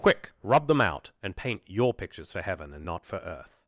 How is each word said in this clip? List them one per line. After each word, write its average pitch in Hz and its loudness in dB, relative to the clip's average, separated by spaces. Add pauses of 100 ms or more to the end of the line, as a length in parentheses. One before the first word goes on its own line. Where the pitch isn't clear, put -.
Quick, - 2 (100)
rub 139 4
them 147 6
out, 80 0 (100)
and 95 -8
paint 120 -6
your 117 2
pictures - -12
for 95 -8
heaven 76 -6
and 76 -12
not 85 -6
for - -8
earth.' 80 -12 (100)